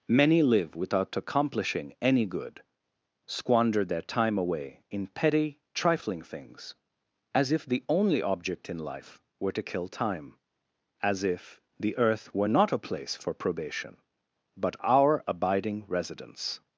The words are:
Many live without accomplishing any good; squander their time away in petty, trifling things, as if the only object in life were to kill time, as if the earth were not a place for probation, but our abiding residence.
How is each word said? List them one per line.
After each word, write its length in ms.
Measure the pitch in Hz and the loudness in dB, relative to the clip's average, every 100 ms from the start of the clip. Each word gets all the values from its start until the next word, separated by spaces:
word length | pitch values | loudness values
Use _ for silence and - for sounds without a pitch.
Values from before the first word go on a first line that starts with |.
| - | 4
Many 360 | 120 147 165 | 4 6 6
live 320 | 143 110 82 | 6 4 2
without 400 | 82 92 98 95 | -4 0 2 0
accomplishing 760 | - - 139 147 107 92 87 71 - | -4 -2 0 0 -2 -2 -4 -8 -2
any 240 | 127 131 | 2 2
good; 360 | 104 85 62 - - _ _ _ _ _ | 2 -4 -8 -14 -20 _ _ _ _ _
squander 600 | - - - 120 117 104 | -12 -8 2 4 4 2
their 160 | 92 85 | 0 -2
time 360 | - 123 113 101 | -2 0 0 2
away 440 | 90 80 69 - _ | 0 -2 -6 -14 _
in 180 | 101 95 | -8 -8
petty, 520 | - 156 151 151 - _ | 0 0 2 -2 -8 _
trifling 480 | - 170 165 - 87 | -2 0 0 -4 -8
things, 540 | - 76 62 - - - _ _ _ _ _ | -10 -14 -14 -18 -18 -20 _ _ _ _ _
as 180 | - 131 | -2 0
if 140 | 156 | -2
the 180 | - 127 - | 0 -4 0
only 340 | 170 208 139 | 0 2 2
object 480 | 80 90 87 85 - | 0 -2 -4 -6 -6
in 80 | 85 | -8
life 440 | 73 69 - - _ _ | -8 -10 -14 -20 _ _
were 120 | 95 | -4
to 100 | 110 | -4
kill 240 | - 95 90 | -6 -6 -6
time, 480 | - 113 87 71 - _ _ _ _ _ _ | -4 -2 -2 -8 -20 _ _ _ _ _ _
as 220 | 101 98 | -2 0
if 380 | 95 90 - - _ _ | 0 -2 -8 -20 _ _
the 180 | 107 117 | -4 2
earth 360 | 113 110 - | 0 0 -4
were 160 | 95 104 | -2 2
not 260 | 127 202 | 4 2
a 60 | 120 | 0
place 360 | - 80 67 | -4 -8 -8
for 200 | - - | -8 -8
probation, 600 | 80 98 85 76 - 57 50 _ _ _ _ _ - | -4 -4 -4 -6 -8 -10 -16 _ _ _ _ _ -4
but 200 | 95 - | -4 -2
our 420 | 104 131 143 156 - | 4 6 6 4 -2
abiding 580 | 90 90 98 104 104 98 | -2 0 0 0 -6 -2
residence. 760 | 90 85 - 58 - - - _ | -2 -2 -10 -16 -10 -10 -10 _